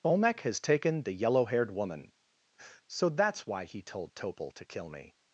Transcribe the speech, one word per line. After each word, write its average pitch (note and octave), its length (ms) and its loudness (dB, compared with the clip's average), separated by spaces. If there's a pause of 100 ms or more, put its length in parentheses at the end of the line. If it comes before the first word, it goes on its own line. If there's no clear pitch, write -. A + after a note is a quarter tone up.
Olmec G#3 360 4
has A2 200 -2
taken D3+ 440 2
the G#2 100 -4
yellow A#2 320 4
haired A#2 260 2
woman!" F#2 420 -4 (720)
"So - 240 0
that's G3 360 0
why F#2+ 200 -4
he F#2+ 160 -12
told F2 320 -8
Topal E2+ 380 -6
to - 120 -16
kill F2 240 -10
me!" D2 260 -14 (200)